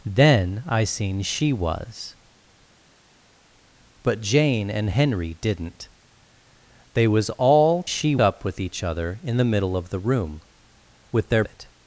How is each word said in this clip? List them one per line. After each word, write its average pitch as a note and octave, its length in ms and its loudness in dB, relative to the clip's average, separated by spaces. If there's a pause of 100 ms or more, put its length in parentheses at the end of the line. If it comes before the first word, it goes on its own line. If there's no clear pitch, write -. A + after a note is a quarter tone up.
Then G#2+ 600 4
I A2+ 160 0
seen G2 380 -2
she D3 320 -2
was. F2 600 -6 (1900)
But A2+ 180 -2
Jane A2+ 500 0
and G#2+ 200 -2
Henry F#2+ 520 0
didn't. E2+ 480 -6 (1040)
They A#2 120 4
was G#2+ 240 2
all D3+ 540 4
she D3+ 360 -2
up G2+ 240 2
with F#2+ 160 -6
each F#2 240 -6
other E2+ 400 -4
in A#2 140 -2
the B2+ 80 2
middle G2 320 0
of F2 120 -6
the F#2+ 100 -6
room, F2+ 420 -2 (680)
with A2+ 180 -2
their A2 140 2
it. - 260 -8 (180)